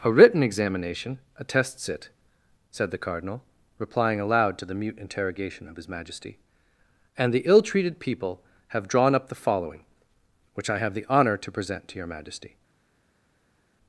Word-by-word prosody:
"A 115 - +3
written 165 - +10
examination 105 +1 -2 0.2
attests 130 0 -1
it," - - -8 0.6
said - - -3
the - - -6
cardinal, 95 +7 -7 0.3
replying 110 0 -1
aloud 100 -2 +2
to - - -10
the 95 - -9
mute 105 +3 -6
interrogation 95 -2 -7
of 80 - -19
his 85 -2 -15
Majesty; 85 -2 -12 0.8
"and 125 -1 +2
the 125 +1 +1
ill 200 +5 +9
treated 185 -6 -1
people 95 -8 -6 0.3
have 110 -4 -4
drawn 130 +4 +5
up 130 0 0
the - - -9
following, - - -3 0.7
which - - -4
I - - -1
have 110 -3 -3
the 110 -1 -7
honor 130 -6 +4
to 100 - -11
present 100 -2 -7
to - - -14
your 90 -3 -9
Majesty." 80 -3 -13
105 Hz, 160 wpm, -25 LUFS, 95-125 Hz, 0.8 s, written